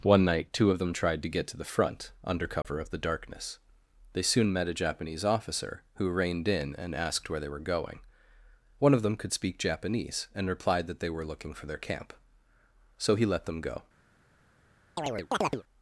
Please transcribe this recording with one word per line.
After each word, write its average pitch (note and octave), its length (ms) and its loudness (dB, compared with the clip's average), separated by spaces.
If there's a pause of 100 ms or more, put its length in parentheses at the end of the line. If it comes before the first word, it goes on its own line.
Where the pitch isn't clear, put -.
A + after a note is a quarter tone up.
One G2 220 10
night E2+ 260 0
two G#2 200 6
of F2+ 80 2
them F2 140 0
tried E2 280 0
to E2 80 -6
get E2 180 -2
to - 100 -12
the D#2 60 -10
front - 480 0 (120)
under E2+ 240 -2
cover - 320 -4
of D#2+ 100 -8
the - 80 -6
darkness. - 600 -6 (540)
They F#2 100 -2
soon G#2+ 280 4
met F2+ 160 0
a E2+ 60 -2
Japanese D#2+ 500 -4
officer, - 600 -2 (140)
who F#2+ 120 0
reined F2 380 0
in D2 280 0
and F2 200 -8
asked D#2 340 -4
where D#2+ 100 -2
they D2 100 -6
were D2 120 -8
going. D#2+ 400 -4 (760)
One C#3 160 8
of A#2 80 4
them G#2+ 140 2
could - 180 -4
speak - 240 -2
Japanese, F2+ 760 -2
and G2 140 -2
replied F2 400 2
that F2 120 -8
they E2+ 100 -2
were D#2+ 160 -6
looking D2+ 260 -8
for - 140 -12
their D2+ 120 -8
camp. - 360 -8 (840)
So G#2+ 200 2
he A2+ 100 4
let F#2 180 0
them E2 160 -6
go. C2+ 240 -8 (2000)